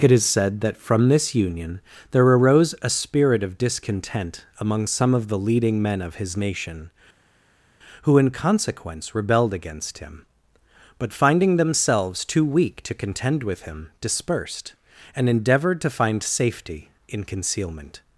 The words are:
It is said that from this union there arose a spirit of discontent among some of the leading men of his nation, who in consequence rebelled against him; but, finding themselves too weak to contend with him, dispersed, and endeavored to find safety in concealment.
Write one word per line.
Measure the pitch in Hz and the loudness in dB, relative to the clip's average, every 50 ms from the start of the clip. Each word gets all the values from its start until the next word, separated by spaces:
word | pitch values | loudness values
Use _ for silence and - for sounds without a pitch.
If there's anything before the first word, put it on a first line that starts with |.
It | 143 131 | 8 6
is | 127 117 - | 6 6 4
said | - - 110 98 98 101 104 | 2 2 2 2 0 0 -2
that | 110 107 101 - | -2 -4 -4 -4
from | - - 117 110 120 127 | -2 0 2 4 4 4
this | 143 156 - - - | 4 2 2 0 0
union | 120 98 90 85 82 85 82 87 95 _ _ - - - _ | 0 0 0 -2 -6 -8 -10 -10 -12 _ _ -20 -20 -16 _
there | - 131 127 | 2 4 6
arose | 127 127 123 127 131 139 156 170 156 - - | 6 6 6 6 6 6 6 4 2 -2 -8
a | - 120 | -6 -4
spirit | - - - - - 147 143 135 120 107 98 | -4 -4 -6 -2 0 2 4 4 2 2 0
of | 95 90 _ | -4 -4 _
discontent | 123 120 - - - - 104 95 - - - 110 92 85 - - - _ _ - | -4 -2 -2 -4 -6 -4 -6 -6 -6 -6 -6 -6 -6 -6 -10 -14 -20 _ _ -6
among | 104 107 107 110 107 | -4 -2 -2 -2 -2
some | 104 - - 123 127 127 | -4 -2 0 2 2 2
of | 123 110 | 2 0
the | 104 107 | -2 -4
leading | 95 98 110 117 120 117 113 110 107 | -2 0 0 0 2 2 2 0 0
men | 104 104 101 95 | 0 -2 -2 -4
of | 90 85 87 | -6 -10 -8
his | - 104 92 90 | -8 -8 -6 -6
nation, | 104 101 101 92 - - 85 82 80 78 80 _ _ _ _ _ _ _ _ _ _ _ _ _ _ _ _ _ _ - - - - | -4 -4 -4 -6 -8 -10 -12 -12 -14 -16 -18 _ _ _ _ _ _ _ _ _ _ _ _ _ _ _ _ _ _ -20 -20 -20 -4
who | - 151 143 139 | 2 4 6 6
in | 135 131 | 6 4
consequence | 127 - - 165 214 208 - - - - - 85 82 80 - - - | 0 -2 0 0 0 2 0 -4 -6 -8 -12 -14 -14 -12 -16 -6 -6
rebelled | 110 104 101 117 117 120 110 95 | -6 0 2 2 2 2 0 -2
against | 85 80 82 78 78 - - - | -6 -8 -12 -12 -12 -12 -14 -14
him; | - - 76 76 78 - _ _ _ _ _ _ _ _ _ _ _ - _ _ _ | -14 -18 -18 -18 -20 -20 _ _ _ _ _ _ _ _ _ _ _ -20 _ _ _
but, | 120 107 | -8 -8
finding | - - 143 139 156 175 190 190 180 | -2 2 4 4 6 4 4 4 4
themselves | 165 160 160 156 - - - 123 104 92 92 90 - | 4 2 2 0 0 2 2 2 2 0 -2 -6 -8
too | - - - 160 156 | -10 -2 0 2 2
weak | 147 139 170 175 110 - - | 4 2 2 2 2 -2 -10
to | _ - | _ -10
contend | - - - 101 95 - - 131 156 151 | -8 -6 -6 -8 -6 -4 -2 -2 -2 -2
with | 123 101 90 - | -2 -4 -6 -6
him, | - 87 78 78 78 - _ _ | -8 -14 -12 -12 -14 -16 _ _
dispersed, | - 110 - - - - 175 123 - - - - - - _ _ _ _ _ - - - _ | -6 -6 -6 -6 -4 -4 -4 -4 -4 -8 -12 -14 -14 -18 _ _ _ _ _ -20 -20 -14 _
and | 143 127 | -2 0
endeavored | 123 117 113 107 127 127 139 156 180 185 160 | 2 0 2 2 2 2 2 2 -2 -4 -2
to | - 147 | -4 -6
find | - - 120 110 110 107 | -2 0 -2 0 0 -2
safety | - - - - 127 120 - - _ - 85 76 - _ _ _ _ _ | -4 -4 -4 -2 -2 -2 -2 -6 _ -14 -14 -14 -14 _ _ _ _ _
in | - 104 98 | -10 -10 -8
concealment. | - 113 98 90 - - 107 98 85 80 78 71 71 - - _ _ _ | -8 -8 -6 -6 -6 -4 -4 -6 -8 -8 -12 -16 -18 -20 -20 _ _ _